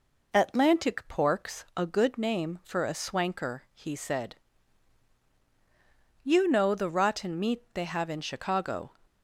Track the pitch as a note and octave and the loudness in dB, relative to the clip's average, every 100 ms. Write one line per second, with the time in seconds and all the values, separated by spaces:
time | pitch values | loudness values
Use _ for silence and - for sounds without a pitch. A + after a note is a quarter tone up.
0 | _ _ _ G#3 - A#3+ D4 E4 C4 - | _ _ _ 2 2 4 4 4 2 -4
1 | - - D3 F3+ - - - - F3 G3+ | -8 0 2 0 -6 -16 -10 -6 -2 2
2 | B3+ A#3+ A3 G#3+ D#3+ F3 - F#3 C3 D#3+ | 2 2 -2 -2 -4 -8 -6 -2 -2 -4
3 | - F#3+ F3 - C3+ B2+ _ _ D#3+ C#3+ | -4 -2 -2 -4 -8 -8 _ _ -10 -8
4 | - C#3 A2 - _ _ _ _ _ _ | -4 -4 -4 -14 _ _ _ _ _ _
5 | _ _ _ _ _ _ _ _ _ _ | _ _ _ _ _ _ _ _ _ _
6 | _ _ C4 E4+ F#4+ A#3 G3 G3+ F#3 E3+ | _ _ 2 4 6 4 4 2 0 2
7 | G3+ G#3+ F#3+ E3 G#3+ A#3 _ - F3 E3+ | 2 0 -6 -2 -2 -2 _ -8 -4 -4
8 | E3 D#3 - C3 - F#3+ F3 G2 E2+ _ | -4 -6 -8 -8 -2 -2 -2 -6 -8 _
9 | _ _ | _ _